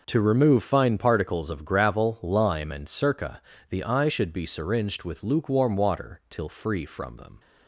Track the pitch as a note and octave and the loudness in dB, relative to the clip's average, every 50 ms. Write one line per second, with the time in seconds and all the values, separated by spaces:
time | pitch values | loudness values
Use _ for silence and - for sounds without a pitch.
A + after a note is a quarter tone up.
0 | _ - - A#2 G#2 G#2+ A2 B2+ D3 D#3 C#3 A2+ - - - C3+ C3 B2 A2 G2 | _ 0 0 2 4 4 4 6 6 6 6 4 4 2 2 4 4 4 2 2
1 | - B2 A#2+ G2+ F#2+ - F2+ E2+ D#2 D#2 D#2+ C2+ D2+ - F#2+ G2 G#2 G#2+ F#2+ G#2+ | 2 2 4 4 2 0 -2 -4 -2 -4 -8 -8 -4 0 2 4 4 4 4 2
2 | A2 A2+ A2+ - - F2 F#2+ G#2+ A2 G2+ E2+ D#2 D2+ D#2 D2 D2 D2 - - - | 0 0 -2 -4 -4 0 2 2 2 2 0 -2 -4 -6 -8 -10 -8 -8 -4 0
3 | C#3 C#3+ C#3 - - D2 - - _ - - - _ _ - F#2 - G#2+ A#2+ C3+ | 0 0 0 -2 -6 -8 -8 -14 _ -20 -20 -20 _ _ -6 -4 -2 -2 0 0
4 | D3 D#3 - - G#2+ E2+ D#2+ F#2 E2 - - - D#2 F2 A2 A#2 G#2 G2+ - - | 0 0 0 0 -2 -2 -2 -6 -6 -6 -6 -6 -4 -2 -2 0 -2 -2 -6 -6
5 | - F2 E2 - - G#2+ C#3+ D#3+ - - C3+ C3 C3 A#2 G2+ G2 G2+ G2+ F2 - | -8 -8 -8 -6 -4 -2 -2 -2 0 0 0 0 2 2 0 2 2 0 0 -2
6 | - - - - _ _ - - D#2 D2+ - - - G#2+ G#2+ F2+ C#2+ - - - | -6 -14 -16 -20 _ _ -10 -8 -8 -8 -10 -8 -4 -4 -4 -4 -4 -8 -10 -10
7 | C#2 B1+ A#1 - - - - - _ _ _ _ _ | -10 -10 -12 -16 -18 -20 -20 -20 _ _ _ _ _